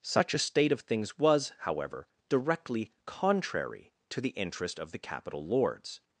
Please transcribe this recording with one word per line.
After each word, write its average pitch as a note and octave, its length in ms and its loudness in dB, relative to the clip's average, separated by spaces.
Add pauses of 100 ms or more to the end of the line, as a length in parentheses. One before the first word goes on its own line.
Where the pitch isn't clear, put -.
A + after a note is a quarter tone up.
Such - 300 4
a - 60 0
state D3 320 2
of C3 100 2
things G#2+ 380 -4
was, D3 400 4
however, C#2+ 480 -4 (200)
directly C3 640 0 (140)
contrary F#2+ 880 0 (180)
to - 100 -4
the B2 100 -2
interest F2 500 -4
of D#2+ 120 -8
the - 80 -10
capital D2 460 -8
lords. G#2 560 0 (200)